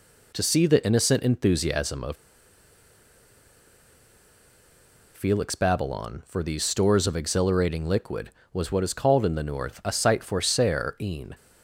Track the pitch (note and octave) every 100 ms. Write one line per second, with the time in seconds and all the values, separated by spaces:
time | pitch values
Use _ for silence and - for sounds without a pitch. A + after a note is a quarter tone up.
0 | _ _ _ - - D#3 E3 D3+ G2+ A2+
1 | - C3 B2 A#2+ G#2 E2 D#2 D2 D2 C#2+
2 | B1+ - _ _ _ _ _ _ _ _
3 | _ _ _ _ _ _ _ _ _ _
4 | _ _ _ _ _ _ _ _ _ _
5 | _ - G2 G#2 - - F#2+ F2+ C2+ A1
6 | A1+ B1 - F#2 E2 D#2 - - G2+ G#2
7 | F2+ E2 D2+ F#2 F#2 F#2 F2 D#2+ D#2+ G2
8 | - A#1+ G#1 _ _ F#2+ D#2+ F#2+ F#2 -
9 | C3+ C3+ G2+ D#2 D2 C#2 C2 - G2 -
10 | A2+ A2+ - F#2 - - A#2 D2 A#1+ -
11 | G#2 D#2 B1+ - _ _